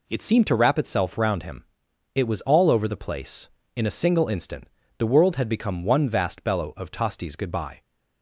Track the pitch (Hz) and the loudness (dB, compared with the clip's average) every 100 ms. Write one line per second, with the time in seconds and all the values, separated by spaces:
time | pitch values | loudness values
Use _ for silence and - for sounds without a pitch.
0 | _ 113 - 240 - 113 120 151 - 113 | _ -4 2 4 4 4 4 2 -2 0
1 | 92 - 110 95 82 64 _ _ _ _ | 0 0 0 0 -6 -14 _ _ _ _
2 | _ 135 117 107 - 156 185 117 104 104 | _ -2 0 -2 2 4 4 2 0 -6
3 | - 73 69 - - _ _ - 110 - | -6 -8 -6 -10 -10 _ _ -4 -2 0
4 | 175 170 156 98 - 69 - _ _ _ | 2 2 0 -2 -6 -10 -14 _ _ _
5 | 113 135 185 135 117 110 107 90 92 139 | 4 4 4 0 -4 -2 -4 -4 0 2
6 | 139 104 90 - - 95 80 - 90 - | 2 0 -2 -4 -4 -4 -4 -8 -12 -4
7 | 113 - 85 - 92 85 73 - _ _ | -6 -4 -8 -6 -6 -6 -8 -14 _ _
8 | _ _ | _ _